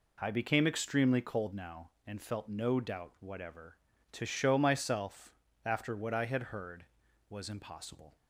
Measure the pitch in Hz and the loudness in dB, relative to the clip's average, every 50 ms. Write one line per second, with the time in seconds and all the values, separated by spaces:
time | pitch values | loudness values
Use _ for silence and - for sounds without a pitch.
0 | _ _ _ - 98 110 104 120 113 - 151 147 151 160 156 - - - - 143 | _ _ _ -6 -4 -2 -2 -2 0 4 4 6 6 4 2 0 -4 0 4 4
1 | 135 127 127 123 120 - - 117 107 98 95 98 90 85 85 82 82 - _ _ | 6 6 6 4 2 0 -2 -2 -2 -2 -6 -8 -8 -8 -10 -12 -16 -16 _ _
2 | _ - 104 101 - - 120 110 - - 104 104 113 120 127 127 117 113 101 90 | _ -10 -10 -10 -4 -4 -4 -4 -4 -4 -4 0 2 4 4 2 2 0 -6 -6
3 | 87 82 _ _ 98 95 98 92 90 85 82 82 80 82 - _ _ _ _ _ | -8 -12 _ _ -12 -10 -8 -8 -8 -10 -10 -14 -18 -18 -20 _ _ _ _ _
4 | _ _ - - 120 - - - - 135 135 135 143 139 139 131 - - 123 107 | _ _ -6 -6 -4 -2 0 4 6 6 6 8 6 6 4 4 2 0 0 0
5 | 101 98 - - - - _ _ _ _ _ _ _ 113 110 - - - 113 101 | 0 -6 -10 -16 -20 -20 _ _ _ _ _ _ _ -2 -2 -2 -2 -6 -6 -4
6 | 107 113 110 113 117 113 135 131 120 - - 104 90 87 87 87 87 _ _ _ | -2 -2 0 0 0 0 -2 -4 -4 -4 -8 -8 -8 -10 -12 -16 -18 _ _ _
7 | _ _ _ _ _ _ 104 104 92 95 104 98 - - 87 76 - - - - | _ _ _ _ _ _ -10 -8 -8 -8 -8 -10 -10 -12 -12 -12 -12 -14 -14 -16
8 | 78 76 _ _ _ | -20 -20 _ _ _